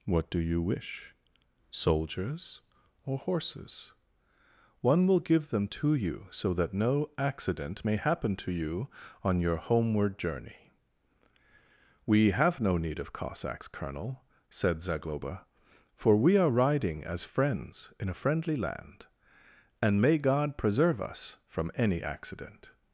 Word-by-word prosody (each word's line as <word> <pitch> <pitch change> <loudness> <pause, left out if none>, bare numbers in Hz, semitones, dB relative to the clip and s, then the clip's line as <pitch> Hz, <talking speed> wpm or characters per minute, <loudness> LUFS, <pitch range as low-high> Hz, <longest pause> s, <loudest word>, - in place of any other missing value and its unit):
What 80 -4 0
do 90 - 0
you 85 0 0
wish, - - -5 0.6
soldiers 95 - -1 0.4
or 135 0 -3
horses? 175 +2 -4 0.9
One 175 +6 +5
will 190 -1 +6
give 165 -2 +2
them 100 -3 +1
to 150 +1 +3
you 100 - -2
so 90 - 0
that 85 0 -1
no 135 +9 +1
accident 95 - -3
may 105 -1 +1
happen 100 0 0
to 90 - -5
you 85 - -3 0.4
on 90 -2 +2
your 85 -1 +1
homeward 105 -1 +2
journey." 80 -9 -7 1.3
"We 105 -1 +6
have 150 - +3
no 95 -4 +3
need 80 -2 -4
of - - -7
Cossacks, - - -7
Colonel," 75 - -8 0.3
said 85 -2 +1
Zagloba, 80 -4 -5 0.5
"for 105 - +5
we 170 - +6
are 175 -5 +5
riding 120 - +2
as 85 +1 -4
friends 140 +2 -2
in 95 - -4
a 90 - -6
friendly 155 +3 +1
land; - - -7 0.8
and 100 -2 +4
may 155 +8 +6
God 145 +1 +1
preserve 150 +11 +3
us - - -5
from 80 +1 -4
any 100 -9 +1
accident. - - -9
105 Hz, 135 wpm, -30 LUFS, 85-145 Hz, 1.3 s, will